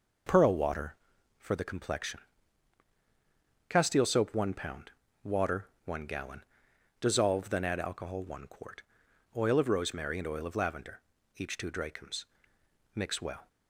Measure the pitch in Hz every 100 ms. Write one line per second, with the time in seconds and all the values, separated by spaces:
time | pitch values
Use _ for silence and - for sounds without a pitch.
0 | _ _ - 185 135 87 73 73 76 -
1 | _ _ _ _ - 95 90 90 - 71
2 | - - - _ _ _ _ _ _ _
3 | _ _ _ _ _ _ _ - 165 143
4 | 120 127 107 110 98 92 82 67 - _
5 | _ _ 101 101 92 92 - _ - 78
6 | 76 73 69 67 _ _ _ _ _ _
7 | 123 110 104 95 - 98 90 87 85 90
8 | 87 92 92 71 67 - - - _ _
9 | _ _ _ 117 110 135 131 95 87 87
10 | 73 87 80 78 85 98 87 76 - -
11 | _ _ _ - 92 - 90 87 78 -
12 | - - - _ _ _ _ _ _ -
13 | 95 - 82 - - _